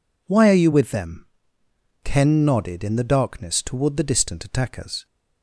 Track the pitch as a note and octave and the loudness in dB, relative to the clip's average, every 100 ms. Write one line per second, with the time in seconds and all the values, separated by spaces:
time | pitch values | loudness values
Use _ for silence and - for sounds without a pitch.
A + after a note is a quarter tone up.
0 | _ _ _ G3+ A3 F#3+ E3 D3 A#2 G#2+ | _ _ _ 4 6 6 4 2 0 -6
1 | E2 E2+ _ _ _ _ _ _ _ _ | -8 -14 _ _ _ _ _ _ _ _
2 | - C#3 C#3 D#3 D3 A#2+ F2 F2 G2+ A2+ | -2 2 4 4 2 0 -2 -8 -4 -4
3 | A#2+ C#3 A#2 - E2+ - - B2+ D3 C#3+ | 0 0 -2 -8 -8 -6 -6 -4 -2 -2
4 | C#3+ A#2 - E2 - A#2+ B2+ - - - | -2 -2 -2 -8 -6 -6 -6 -8 -14 -14
5 | _ _ _ _ | _ _ _ _